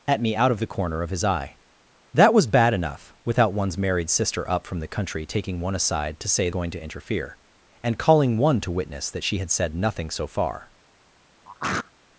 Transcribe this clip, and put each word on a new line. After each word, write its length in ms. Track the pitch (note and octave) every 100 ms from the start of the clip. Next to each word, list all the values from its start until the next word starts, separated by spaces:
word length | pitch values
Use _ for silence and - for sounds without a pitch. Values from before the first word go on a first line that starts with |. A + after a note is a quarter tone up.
| -
at 140 | C3
me 140 | A2+
out 160 | G#2+ B2+
of 80 | G#2+
the 80 | A2+
corner 340 | - F2+ D#2+
of 80 | E2
his 140 | F2+
eye. 340 | G#2 E2+ C2+ - _ _ _ _ _
That 200 | B2+ G#3
was 140 | A3+ B2
bad 260 | B2 A#2
enough, 420 | G2+ D#2+ C#2 - -
without 300 | - A#2+ A2
one's 240 | G#2 G2 E2+
married 320 | G2 F2+ E2
sister 400 | - - - F2
up 180 | F2+ -
from 120 | F2
the 80 | D#2
country 380 | - F#2+ E2
taking 360 | D#2 G#2+ G2 F2+
one 140 | F2+
aside 440 | F#2+ - D#2+ D2+ D#2
to 80 | -
say 220 | - F2+
going 200 | F2+ E2+
to 120 | F2
interfere, 540 | D#2 D2 - G2+ C2+ - _ _ _ _
and 160 | A#2+ A2+
calling 380 | - D#3 C3+ A2
one 240 | D3 A#2+
to 100 | F2+
witness 380 | F2 - C#2 -
that 140 | F2
she 160 | - G2
had 120 | F#2
said 240 | - E2+
nothing 340 | D#2+ G#2+ - D#2+
so 180 | - D2
far. 440 | - D#2+ - - _ _ _ _ _ _ _ - G2 G2 F#2+ - _ _